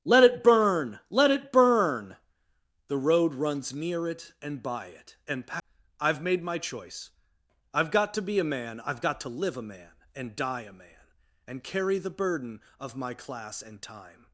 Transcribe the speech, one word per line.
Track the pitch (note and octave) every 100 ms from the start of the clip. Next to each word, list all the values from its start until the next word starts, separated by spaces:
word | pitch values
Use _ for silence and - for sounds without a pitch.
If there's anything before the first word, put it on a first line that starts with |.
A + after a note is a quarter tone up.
Let | - B3
it | B3 B3
burn! | A#3+ A3+ G#3+ F3 B2 G#2 _
Let | G#3 C#4+
it | C#4 -
burn! | B3+ B3 A#3 F3 A#2+ G2 - _ _ _ _ _ _ _
The | C#3
road | C#3 E3+ E3
runs | C3+ D3+ C#3+ -
near | C3+ E3+ E3+ E3+
it | E3 - _
and | D3 C#3+
by | B2 A#2+ F#2+
it | E2+ - _ -
and | C3+
pa... | - E3 - _ _ _
I've | D3+ D3
made | F3 F3+
my | E3+ E3+
choice. | - A#2+ F2+ - - _ _ _ _ _ _
I've | D3 D#3+
got | G#3 G#3
to | G#3+
be | F#3+ G3+
a |
man, | D#3+ C3+ A#2 A2+
I've | C3 B2
got | E3 D3
to | C3+
live | A#2+ F#3 B2+
a |
man | G#2+ F#2+ F2 _ _ C#3
and | B2
die | G#2+ C3+ B2
a | G#2+
man | F#2+ F2+ - _ _ _ _ -
and | C3
carry | - F#3+ F#3+ F#3+
the | F3+
burden | D#3+ F#3+ E3 B2 G#2+ _ _
of | C3+ B2+
my | B2+
class | B2 - B2 G#2+ G#2
and | A2+ G#2
time. | - G#2+ F2+ D#2+ D#2